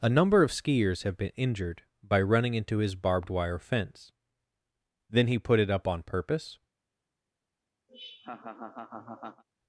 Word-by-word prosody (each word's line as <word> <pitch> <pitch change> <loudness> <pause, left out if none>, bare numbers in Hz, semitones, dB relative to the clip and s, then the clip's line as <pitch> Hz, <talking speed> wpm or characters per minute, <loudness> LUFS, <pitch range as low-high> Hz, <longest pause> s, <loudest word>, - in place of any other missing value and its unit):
A 115 - +4
number 185 - +6
of 150 - +5
skiers 110 - 0
have 100 -3 -3
been 100 +1 -5
injured 100 -9 -4 0.2
by 100 -1 +2
running 115 +4 +2
into 110 -1 -3
his 105 -3 -1
barbed 90 -1 -1
wire 85 -2 -3
fence." - - -5 1.0
"Then 120 +2 +4
he 120 -1 0
put 115 +2 +3
it 105 -2 +2
up 95 -1 -1
on 85 -2 -4
purpose?" 155 - -5
105 Hz, 130 wpm, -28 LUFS, 95-120 Hz, 1.0 s, number